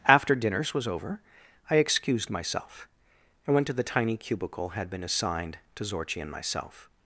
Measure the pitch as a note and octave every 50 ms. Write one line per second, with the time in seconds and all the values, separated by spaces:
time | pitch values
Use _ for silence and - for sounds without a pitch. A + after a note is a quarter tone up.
0 | - - C3+ C#3+ - - C#3 B2+ A2+ G#2+ F#2 F#2+ D#3 - - D3 A#2 A2+ F2+ D#2
1 | - A#2 G3+ - _ _ - - - - _ _ _ - D#3+ D#3 D3+ D3+ - -
2 | - - B2+ A2 - - G#2 E2+ E2+ - - - - - - - - _ _ _
3 | _ _ _ _ _ _ _ _ _ - C#3+ C#3+ C#3+ - B2+ B2 A#2+ - - C3
4 | A2+ A2+ A2+ A2 - - A#2 F2+ F2+ E2+ - - F2 F2 - A2 F#2+ F2+ F#2+ F#2
5 | F2+ F2 - - A2+ F2+ E2+ E2 E2+ E2 D#2+ - _ _ _ - G#2 G#2 G#2+ E2
6 | E2 - - F2 D#2 D2+ D2 C#2+ - - - D#2+ - - - - - _ _ _
7 | _